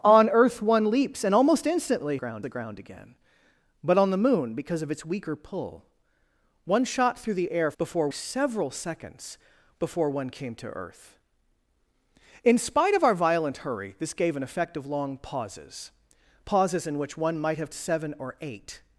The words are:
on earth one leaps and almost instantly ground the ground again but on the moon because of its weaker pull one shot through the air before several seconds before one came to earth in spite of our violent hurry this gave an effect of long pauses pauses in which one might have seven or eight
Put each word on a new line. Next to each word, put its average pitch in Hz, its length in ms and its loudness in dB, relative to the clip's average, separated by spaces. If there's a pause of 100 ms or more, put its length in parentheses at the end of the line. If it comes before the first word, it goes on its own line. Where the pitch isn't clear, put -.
on 220 260 10
earth 233 320 4
one 214 280 4
leaps 254 340 0
and 196 100 2
almost 269 340 4
instantly 240 500 -2
ground 113 280 -8
the 127 80 -8
ground 110 280 -8
again 104 380 -20 (680)
but 180 160 4
on 196 120 6
the 190 80 0
moon 190 360 2
because 156 280 -4
of 147 100 -4
its 151 140 -6
weaker 165 300 -6
pull 127 500 -12 (800)
one 214 180 2
shot 247 340 0
through 214 160 -4
the 175 180 -2
air 160 260 0
before 160 340 -2
several 226 600 -4
seconds - 680 -12 (400)
before 156 320 0
one 135 200 -4
came 120 260 -12
to 120 100 -14
earth - 520 -14 (1200)
in 240 160 6
spite 381 360 2
of 349 80 4
our 240 120 6
violent 165 440 0
hurry 101 400 -6
this 160 140 -6
gave 170 240 0
an 135 60 -4
effect 165 340 -6
of 135 100 -8
long 139 300 -6
pauses - 720 -12 (540)
pauses 185 420 0
in 147 120 -4
which 143 180 -6
one 160 220 -2
might 156 200 -2
have 151 160 -8
seven 160 440 -4
or 127 240 -10
eight 127 400 -14 (160)